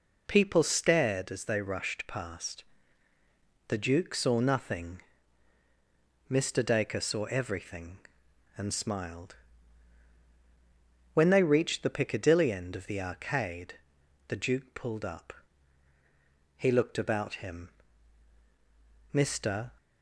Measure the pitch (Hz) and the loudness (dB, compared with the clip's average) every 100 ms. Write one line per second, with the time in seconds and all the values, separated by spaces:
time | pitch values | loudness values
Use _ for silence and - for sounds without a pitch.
0 | _ _ - 208 196 175 147 - - 165 | _ _ 4 4 6 4 4 2 4 4
1 | 120 95 92 95 - 104 95 92 - - | 4 0 -4 -8 -2 -2 -2 -4 -4 -8
2 | - 104 85 85 - - - _ _ _ | -8 -8 -8 -8 -10 -10 -18 _ _ _
3 | _ _ _ _ _ _ - 110 117 143 | _ _ _ _ _ _ -6 -4 2 0
4 | 185 - 135 120 127 131 - 90 85 92 | 0 -2 2 2 2 0 -2 -8 -8 -12
5 | _ _ _ _ _ _ _ _ _ _ | _ _ _ _ _ _ _ _ _ _
6 | _ _ _ 131 131 - 120 113 104 107 | _ _ _ 0 2 0 2 2 2 -4
7 | - 110 104 127 123 95 - 87 82 92 | -4 -4 -2 -4 -2 -6 -6 -14 -14 -16
8 | - _ _ _ _ - 101 - - 101 | -20 _ _ _ _ -8 -6 -4 -4 -4
9 | 87 85 87 - - - - - - - | -6 -10 -16 -20 -20 -20 -20 -20 -20 -20
10 | - _ _ _ _ _ _ _ _ _ | -20 _ _ _ _ _ _ _ _ _
11 | _ - 165 196 170 147 165 - 131 - | _ 4 6 6 6 4 4 -2 -4 -2
12 | 139 113 147 170 151 95 90 92 - 101 | -2 2 4 6 4 0 -6 -10 -6 -6
13 | 92 87 - 143 98 85 92 - _ _ | -6 -8 -4 -4 -4 -8 -14 -18 _ _
14 | _ _ - 104 - 131 131 - 123 110 | _ _ -8 -6 -2 -2 -4 -10 -8 -6
15 | 104 82 - - _ _ _ _ _ _ | -8 -10 -14 -20 _ _ _ _ _ _
16 | _ _ _ _ _ _ 135 123 - - | _ _ _ _ _ _ 2 2 2 -4
17 | 110 107 104 - 95 85 87 _ _ _ | -2 -2 -2 -8 -10 -12 -14 _ _ _
18 | _ _ _ _ _ _ _ _ _ - | _ _ _ _ _ _ _ _ _ -20
19 | _ 143 143 - 110 101 120 - _ _ | _ 0 0 0 -4 -4 -6 -14 _ _